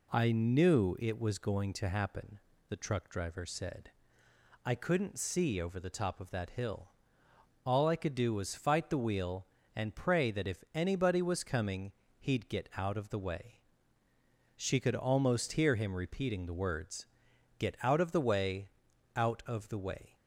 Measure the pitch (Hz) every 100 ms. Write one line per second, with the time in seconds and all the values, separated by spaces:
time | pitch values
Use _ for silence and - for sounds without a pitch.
0 | _ 117 117 113 113 131 180 143 95 -
1 | 113 113 110 101 - 98 98 92 98 104
2 | 98 92 104 104 _ _ _ 104 - 98
3 | - - 85 85 87 - 90 - - _
4 | _ _ _ _ _ - 123 123 - 180
5 | 202 - - 180 170 95 85 92 90 -
6 | 98 - 92 95 87 - 120 - - _
7 | _ _ _ - _ _ 127 131 156 165
8 | 160 123 120 104 95 - - 156 160 147
9 | 117 98 90 92 - _ _ - 107 -
10 | - 175 123 101 95 90 - 156 180 190
11 | 180 180 175 180 - 127 104 95 98 _
12 | _ _ - 131 - 98 - - 98 107
13 | 104 107 95 82 - _ _ _ _ _
14 | _ _ _ _ _ - - 135 127 110
15 | 127 135 131 120 - - 156 110 104 92
16 | 90 - 131 98 87 85 95 80 80 -
17 | - _ _ _ _ _ 101 - 123 151
18 | 175 175 123 101 95 95 98 _ _ _
19 | _ - 117 113 - 117 101 110 95 -
20 | - _